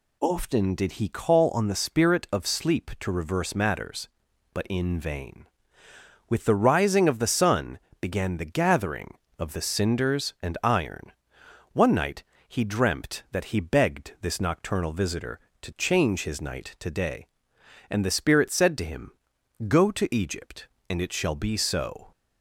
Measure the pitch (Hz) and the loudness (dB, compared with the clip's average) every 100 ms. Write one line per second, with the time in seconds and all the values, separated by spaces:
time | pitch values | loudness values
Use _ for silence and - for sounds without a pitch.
0 | _ _ 170 175 - 120 95 92 95 - | _ _ -2 -2 0 0 0 0 -2 -2
1 | 104 - - 165 160 117 107 98 - - | -6 -4 2 4 4 0 -2 -2 -2 2
2 | 165 175 - 101 - - 160 165 - - | 2 2 -2 -4 -4 -4 0 -2 -4 -8
3 | - 90 80 92 87 98 107 87 50 - | -4 -2 0 -2 -2 0 0 0 -6 -12
4 | - _ _ _ _ - - 90 87 87 | -14 _ _ _ _ -10 -4 -2 0 -2
5 | 76 71 67 - 73 _ _ _ - - | -4 -6 -10 -18 -20 _ _ _ -20 -20
6 | - _ _ 117 - 101 117 160 202 190 | -20 _ _ 0 2 6 6 6 4 4
7 | 170 117 117 - 180 98 64 65 _ _ | 4 2 -2 2 4 2 -2 -14 _ _
8 | 95 98 95 85 80 - 175 170 92 65 | -4 -2 -2 -2 -4 0 2 2 0 -6
9 | 50 - _ - 80 82 - - 107 120 | -12 -18 _ -8 -6 -4 -4 0 2 2
10 | 131 143 - _ 87 82 113 110 67 50 | 0 0 -4 _ -6 -2 0 0 -2 -10
11 | - _ _ _ - - _ - 247 135 | -18 _ _ _ -20 -20 _ 2 4 4
12 | 71 - _ _ _ - 107 107 123 69 | 0 -6 _ _ _ -4 -2 2 2 2
13 | - - _ 95 - 110 82 143 107 71 | -6 -14 _ -6 -2 -4 2 2 2 -2
14 | - - 87 - 90 82 - 98 82 80 | -18 -8 -6 -2 -2 -4 -4 -2 -2 -2
15 | 95 85 60 57 _ _ - - - 180 | -2 -2 -8 -12 _ _ -18 -6 2 4
16 | 135 92 - 73 73 65 - - 87 80 | 4 2 -4 -6 -8 -10 -14 -10 -6 -2
17 | 87 58 - _ _ _ - - _ 104 | -4 -4 -14 _ _ _ -20 -20 _ -2
18 | 95 - - 151 127 - 180 135 80 76 | 0 0 4 4 2 2 2 2 -8 -8
19 | - _ _ _ _ _ 107 143 202 - | -12 _ _ _ _ _ 2 4 4 2
20 | 208 120 82 - - - - _ _ 90 | 0 0 -2 -6 -12 -20 -20 _ _ -4
21 | 92 - 87 73 104 107 - 85 60 - | -4 -2 -4 -2 -2 -2 0 -2 -4 -8
22 | - _ _ _ | -20 _ _ _